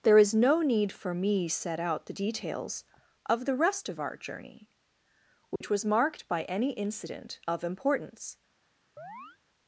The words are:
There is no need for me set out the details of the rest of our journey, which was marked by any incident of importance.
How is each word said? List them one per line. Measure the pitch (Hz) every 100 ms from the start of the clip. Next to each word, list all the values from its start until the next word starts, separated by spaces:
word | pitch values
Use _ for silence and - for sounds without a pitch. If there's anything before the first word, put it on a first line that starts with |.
There | 226 214
is | 208
no | 220 247 320
need | 311 220 202
for | - 180
me | 175 196 202 170
set | - 180 165
out | 170 156 -
the |
details | 147 202 220 175 - - - _ _ _ _ -
of | 233
the | 254
rest | 262 339 - -
of | 175
our | 147
journey, | - - - - - 208 _ _ _ _ _ _ _ _
which | - -
was | 202
marked | 214 214 294 - -
by | 170
any | - 190 262
incident | - 208 - - - - - -
of | 170
importance. | 175 185 277 277 160 - - - _ _ _ _ _ - 698 960 1077 1077 _ _